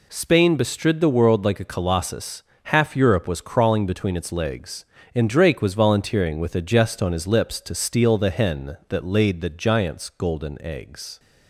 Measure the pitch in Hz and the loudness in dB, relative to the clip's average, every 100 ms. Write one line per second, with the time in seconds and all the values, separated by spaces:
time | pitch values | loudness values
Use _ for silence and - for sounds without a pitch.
0 | _ - - 170 175 151 120 - 160 160 | _ -12 2 4 4 2 -2 -2 -2 2
1 | 160 120 117 110 101 95 92 - 90 92 | 2 4 4 4 0 -4 -6 -4 0 0
2 | - - - - _ _ - 156 147 135 | -2 -10 -12 -16 _ _ 0 0 0 2
3 | 131 92 - 85 - - 113 110 95 92 | 4 4 0 -8 -2 2 2 2 0 -2
4 | 101 87 - 87 78 64 - - _ _ | -4 -4 -6 -6 -4 -6 -14 -18 _ _
5 | - 123 113 131 190 131 104 98 107 104 | -6 -2 2 4 4 2 -2 2 2 2
6 | - 107 85 76 82 90 85 117 113 - | 0 -2 -2 -2 -4 -4 0 2 2 -2
7 | 92 85 87 110 90 - - 87 - 123 | -4 -2 0 0 0 -8 -10 -8 -4 2
8 | 117 107 101 85 104 71 67 - _ 92 | 2 2 0 0 -2 -2 -8 -14 _ -6
9 | 82 104 107 85 85 78 113 113 87 69 | -2 2 2 0 -6 -4 -2 0 -2 -6
10 | - _ 87 78 73 71 80 69 53 - | -16 _ -4 -4 -8 -10 -10 -10 -12 -16
11 | - - _ _ | -18 -18 _ _